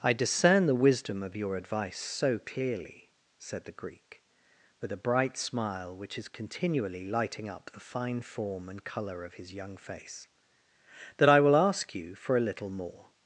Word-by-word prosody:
"I 120 - +5
discern 180 - +5
the 140 - +4
wisdom 125 -6 +3
of 95 0 -9
your 100 -2 -4
advice 95 +1 -5
so - - -1
clearly," 130 -4 -7 0.3
said - - -10
the - - -12
Greek, - - -15 0.6
with - - -8
a 100 - -5
bright 125 +6 +1
smile 95 -6 -4
which 100 +1 -10
is 115 - -9
continually 110 - -4
lighting 110 0 -3
up 95 -4 -12
the - - -18
fine 125 -1 -5
form 100 -6 -8
and 100 +1 -13
colour 100 -6 -8
of 90 0 -13
his 90 +1 -15
young 100 0 -11
face, 90 - -13 0.9
"that 145 - +8
I 145 0 +11
will 145 0 +7
ask 195 +4 +2
you 90 +2 -10
for 125 +4 0
a - - +4
little 105 -3 -4
more. 95 -2 -10
105 Hz, 175 wpm, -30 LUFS, 95-125 Hz, 0.9 s, I